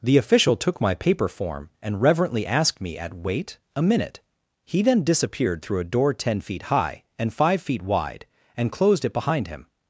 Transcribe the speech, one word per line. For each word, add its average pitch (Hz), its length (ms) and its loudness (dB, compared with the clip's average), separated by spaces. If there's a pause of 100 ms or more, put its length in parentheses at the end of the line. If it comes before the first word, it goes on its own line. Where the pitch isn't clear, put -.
The 127 140 4
official 151 380 4
took - 260 -2
my 95 140 2
paper 170 320 0
form 78 420 -8 (100)
and 104 220 -4
reverently 151 460 2
asked 139 340 0
me 90 180 -8
at 82 160 -8
"wait 95 440 -4 (180)
a 143 60 0
minute.'' 170 380 0 (440)
He 196 200 -2
then 247 180 4
disappeared 127 600 0
through 95 180 -2
a 87 40 -2
door 120 300 0
ten 107 260 -2
feet 90 240 -8
high 92 400 -2 (140)
and 113 160 -2
five 170 300 2
feet 120 200 -4
wide, 87 440 -2 (320)
and 120 120 0
closed 190 360 2
it 113 80 -4
behind 131 340 -2
him. 73 200 -14 (220)